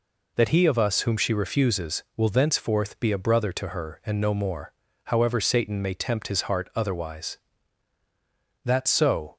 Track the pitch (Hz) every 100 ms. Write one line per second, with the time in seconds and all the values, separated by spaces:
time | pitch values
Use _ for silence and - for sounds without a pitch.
0 | _ _ _ - 117 170 175 117 104 -
1 | - 110 - 107 98 139 131 101 82 -
2 | _ - 110 107 151 - - 107 104 -
3 | 113 101 110 113 104 - 90 92 80 -
4 | - 104 104 101 98 80 71 _ _ _
5 | - 117 117 113 - 120 110 104 98 92
6 | - 113 - 101 - 95 92 - 101 87
7 | 80 78 - - _ _ _ _ _ _
8 | _ _ _ _ _ _ 120 127 - -
9 | 147 90 78